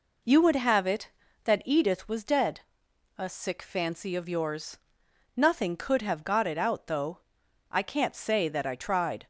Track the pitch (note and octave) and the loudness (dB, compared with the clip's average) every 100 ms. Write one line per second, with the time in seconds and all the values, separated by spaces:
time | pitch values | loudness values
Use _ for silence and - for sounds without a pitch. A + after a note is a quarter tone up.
0 | _ _ - D4 E4+ C#4 A#3+ G#3 F#3 G#3+ | _ _ 4 6 6 4 2 2 2 -2
1 | - _ _ _ - F3+ - D4+ G#3 F#3 | -6 _ _ _ 0 0 4 2 2 -2
2 | - A3 - C#4+ G3 E3 _ _ _ _ | -4 -8 0 2 2 -2 _ _ _ _
3 | _ - F#3 - - F3+ - F#3+ E3 E3+ | _ -10 -8 -6 -6 -6 -6 -4 -4 -4
4 | G3 F3+ F3 E3+ D#3 D3+ - - _ _ | -4 -6 -2 -2 -2 -4 -10 -16 _ _
5 | _ _ _ - D4+ E4+ F#3 E3+ - C4 | _ _ _ 2 2 4 -2 -4 0 0
6 | G#3+ D#3 D#3 G#3 G3 D#3 G#3 G#3 - D3+ | 0 -4 0 0 0 0 -2 -2 -4 -4
7 | D3 F3+ _ _ _ _ _ F#3 G3+ D4 | -4 -8 _ _ _ _ _ -4 -4 -2
8 | C4 - - A3 D#3+ D3 C#3 B2+ - F#3 | -2 -4 -2 0 0 -2 -4 -6 -2 -2
9 | E3+ A2 | -2 -4